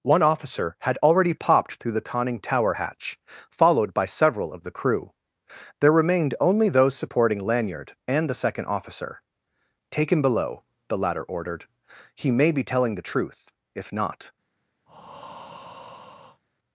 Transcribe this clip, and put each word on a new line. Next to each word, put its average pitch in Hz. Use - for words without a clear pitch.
One 160
officer 147
had 131
already 170
popped -
through -
the 110
conning 123
tower 113
hatch, -
followed 131
by 98
several 104
of 85
the -
crew. -
There 147
remained 160
only 208
those 131
supporting 110
Lanyard, 98
and 147
the 127
second -
officer. -
"Take 151
him 156
below!" 92
the 101
latter 85
ordered. 85
"He 139
may 143
be 139
telling 123
the 90
truth. -
If -
not..." 101